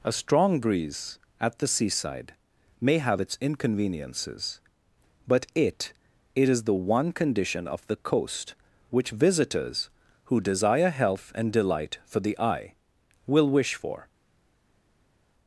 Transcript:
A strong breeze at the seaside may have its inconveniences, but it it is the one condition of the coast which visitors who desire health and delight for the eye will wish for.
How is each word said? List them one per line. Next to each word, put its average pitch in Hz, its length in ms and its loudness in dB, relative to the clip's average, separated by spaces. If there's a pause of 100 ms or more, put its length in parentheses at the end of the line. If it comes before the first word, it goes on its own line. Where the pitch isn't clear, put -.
A 110 80 0
strong 165 480 2
breeze 90 600 -2 (200)
at 117 200 -2
the 147 80 0
seaside 76 680 -2 (460)
may 143 180 4
have 120 240 0
its - 220 -4
inconveniences, 98 1200 -4 (680)
but 127 280 2
it - 380 -2 (440)
it 135 120 4
is 120 140 2
the 101 180 0
one 117 300 0
condition 104 560 -2
of 69 220 -8
the 107 80 -2
coast - 580 -4 (360)
which 127 200 0
visitors 110 760 0 (360)
who 120 140 2
desire 107 520 2
health 117 420 -2
and 113 180 -2
delight 92 540 0
for - 140 -4
the 104 200 -4
eye 98 360 -4 (500)
will 147 240 4
wish 135 240 2
for. - 340 -10 (1400)